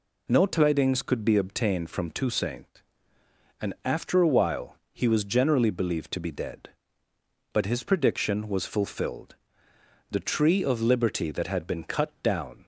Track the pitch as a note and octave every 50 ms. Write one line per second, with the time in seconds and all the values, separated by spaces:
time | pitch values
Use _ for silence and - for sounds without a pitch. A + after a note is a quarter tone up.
0 | _ _ _ _ _ - A#2 C#3 F#3+ F#3+ - E3+ D3+ D3+ D3 C#3+ C3+ C3 C3 B2
1 | - - C3+ A#2 G#2+ A2 G#2+ G2+ F#2+ G2 _ - A#2+ G#2 F#2+ F2 E2+ E2 - -
2 | F2 E2 - - C3+ B2 - - - D#2+ C2 B1 B1+ _ _ - _ _ _ _
3 | _ _ _ _ _ _ _ _ _ _ _ _ A2 G2+ F#2+ _ _ B2 C#3+ E3
4 | - - - F#3 F3+ D#3+ C3+ A#2 F#2+ E2+ D2+ C2 B1+ - - _ _ _ _ -
5 | B2 A#2 A2 G#2+ G#2 G2+ G2 B2 C3 D#3 D3+ C3+ A#2+ A2 F#2 F2+ F#2+ F2 E2+ D#2+
6 | D2+ - - F2+ E2 E2+ C#2+ D#2 D2+ C2+ B1 - - - _ _ _ _ _ _
7 | _ _ _ _ _ _ _ _ _ _ _ G#2+ G2 G2+ A#2+ A#2+ - - G3 E3+
8 | C#3 A#2+ - - - - G2+ G#2 G#2+ G#2 G2+ F#2+ - - - G#2 G2+ - - -
9 | F2+ D2 B1 A#1 A1 _ - _ _ _ _ _ _ _ _ _ _ _ _ _
10 | _ _ - - - - - - D3 D#3 F#3 G3+ F3 - B2+ A2+ A2+ A#2 B2+ A#2+
11 | A#2+ A2 - - F2 D#2+ D2 - - F2 G2 F2+ E2 - F2 E2+ D#2+ - - -
12 | D3+ - _ _ - A#2 G2 F2 D2+ B1+ A#1 - F#2+